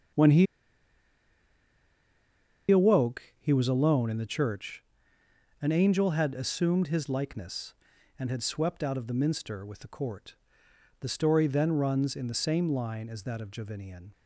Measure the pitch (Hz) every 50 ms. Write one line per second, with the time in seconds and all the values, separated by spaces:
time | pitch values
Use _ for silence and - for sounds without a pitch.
0 | _ _ _ - 156 151 147 160 185 - _ _ _ _ _ _ _ _ _ _
1 | _ _ _ _ _ _ _ _ _ _ _ _ _ _ _ _ _ _ _ _
2 | _ _ _ _ _ _ _ _ _ _ _ _ _ - 196 185 185 214 214 160
3 | 123 120 123 - - - _ _ _ 151 143 131 123 123 131 127 143 160 156 131
4 | 117 113 110 113 113 104 - - 147 117 104 98 - - - - _ _ _ _
5 | _ _ _ _ _ _ _ _ _ _ _ _ 147 147 160 170 190 202 190 190
6 | 196 190 156 160 156 147 131 127 123 - - - 175 170 175 185 180 139 160 165
7 | 143 - 131 135 143 - - - 87 87 - - - - _ _ _ _ _ _
8 | _ _ _ - 131 123 127 123 - - - - 156 175 180 _ 151 139 135 131
9 | 117 113 120 123 139 156 160 - - - 107 95 98 104 104 - - - - -
10 | 143 123 104 95 _ - - _ _ _ _ _ _ _ _ _ _ _ _ _
11 | - 123 - - 160 156 160 160 156 147 131 143 151 165 160 147 139 135 135 135
12 | 139 139 - 143 127 117 117 - - 156 156 170 175 165 143 131 120 113 113 110
13 | 110 113 113 107 - 131 117 110 110 101 101 120 107 98 107 98 98 95 92 90
14 | 87 104 - _ _